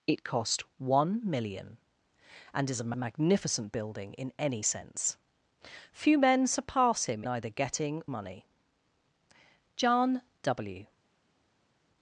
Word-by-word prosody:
It - - +1
cost - - 0
one 145 - +2
million, 110 - -5 0.8
and 140 -1 -1
is 130 -3 -2
a 120 -1 -5
a 125 +1 -4
magnificent 150 - +1
building 105 -3 -7
in 130 -1 -8
any 130 -8 -2
sense. 105 - 0 0.7
Few 305 -1 +5
men 260 -1 +6
surpass 255 -3 +3
him 110 -4 -4
either 120 -2 -4
getting 145 +6 -2
money. 100 -8 -9 1.3
JOHN 250 +1 +3 0.2
W. 100 -1 -4
135 Hz, 110 wpm, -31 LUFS, -, 1.3 s, men